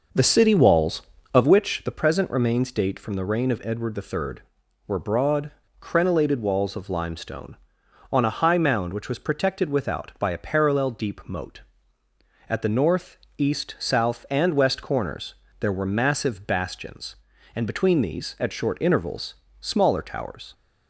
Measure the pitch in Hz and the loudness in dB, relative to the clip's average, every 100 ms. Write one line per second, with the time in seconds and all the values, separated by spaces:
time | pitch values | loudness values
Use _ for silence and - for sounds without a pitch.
0 | _ 160 - - 220 202 113 82 78 - | _ 2 4 6 6 8 8 6 2 -4
1 | - - _ 127 127 196 - - - - | -16 -20 _ 2 6 4 4 -6 -6 -2
2 | 156 165 185 131 120 120 127 - 95 95 | 0 0 0 0 2 2 0 0 -2 -4
3 | - 98 95 110 127 120 - 117 117 104 | -6 -4 -2 0 0 -2 -4 -4 -4 -6
4 | - 92 69 - _ _ _ _ - 95 | -6 -4 -4 -8 _ _ _ _ -4 -4
5 | 101 110 143 147 147 _ _ _ - 170 | 0 0 2 0 -4 _ _ _ -2 2
6 | 180 165 151 135 104 98 98 104 95 87 | 2 2 2 0 0 0 -2 -6 -4 -4
7 | 85 82 - - - - _ _ _ _ | -4 -6 -10 -12 -12 -18 _ _ _ _
8 | - 131 117 - 165 175 156 113 87 101 | -2 0 0 2 2 4 2 0 -2 -6
9 | - 120 - 147 190 - 160 139 - - | -6 -6 -4 -2 -2 -2 -2 0 -2 -6
10 | - - 98 87 - 156 151 143 135 113 | -8 -4 -4 -4 -2 0 2 2 -2 -2
11 | 104 - - 87 64 - - _ _ _ | -6 -6 -10 -8 -8 -16 -20 _ _ _
12 | _ _ _ _ - 113 107 113 151 180 | _ _ _ _ -6 -2 0 2 2 0
13 | - - _ - 143 143 - - - 123 | -4 -20 _ -2 -2 -2 -8 -10 0 2
14 | 117 117 - 139 175 143 131 - - 135 | 2 -2 -4 0 2 4 2 0 -2 -2
15 | 90 - - - _ _ 107 95 95 104 | -2 -6 -14 -16 _ _ -2 -2 -2 0
16 | 135 147 135 98 - 92 92 - - - | 0 0 -2 -4 -2 -2 -2 -8 -14 -14
17 | - - _ _ - - 107 - 190 170 | -16 -18 _ _ -10 -6 -4 0 2 2
18 | 95 80 - - 110 - 113 - 175 139 | 2 -2 -10 -6 -6 -2 -4 0 0 0
19 | 80 - - - _ - - 208 180 90 | 0 -8 -12 -16 _ -16 -6 2 2 2
20 | - 53 - - - - _ _ | -4 -10 -10 -12 -20 -20 _ _